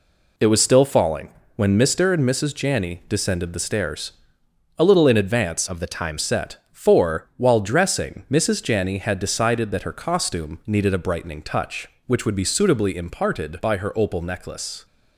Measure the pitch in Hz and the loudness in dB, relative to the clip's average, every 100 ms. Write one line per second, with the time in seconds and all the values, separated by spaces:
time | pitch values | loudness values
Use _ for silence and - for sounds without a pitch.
0 | _ _ _ _ 110 110 - 131 139 120 | _ _ _ _ 2 4 6 6 6 2
1 | 85 76 - - _ - 101 101 135 - | 2 -2 -10 -20 _ 0 4 4 4 2
2 | 185 180 123 135 147 - 139 131 87 85 | 2 2 0 0 -4 -4 -2 -2 -2 -8
3 | - 104 - 90 87 87 - 110 82 78 | -6 -4 0 -2 -4 -6 -4 -2 -4 -6
4 | - _ _ _ _ _ _ - 170 185 | -12 _ _ _ _ _ _ 2 6 8
5 | 147 110 98 120 90 82 - 87 85 - | 6 6 2 -2 -2 -4 -6 -6 -8 -6
6 | 85 78 - 110 - - _ - - 190 | -6 -6 -4 -4 -6 -14 _ -2 4 4
7 | 87 80 _ - 123 117 101 143 190 - | 4 -2 _ 0 2 4 2 0 0 -2
8 | 71 - - 143 190 214 - 107 92 95 | -6 -10 -2 0 0 -2 0 0 0 -4
9 | 107 95 98 - 113 117 110 92 85 - | -4 -4 -4 0 0 0 -2 -4 -6 -10
10 | - 175 - 87 78 80 - 104 98 95 | -4 -4 -2 -6 -8 -10 -2 0 2 0
11 | 92 85 - 76 - 117 - - - _ | -2 -4 -6 -12 -6 -6 -6 -10 -14 _
12 | - 123 117 98 92 - 202 123 101 87 | -4 -2 0 -2 -4 0 0 2 0 -4
13 | 85 - 202 - 76 80 110 101 101 - | -10 -6 -6 -4 -8 -6 -4 -2 -4 -2
14 | 104 92 85 90 - - - - _ _ | -2 -2 -6 -8 -12 -12 -12 -14 _ _
15 | _ | _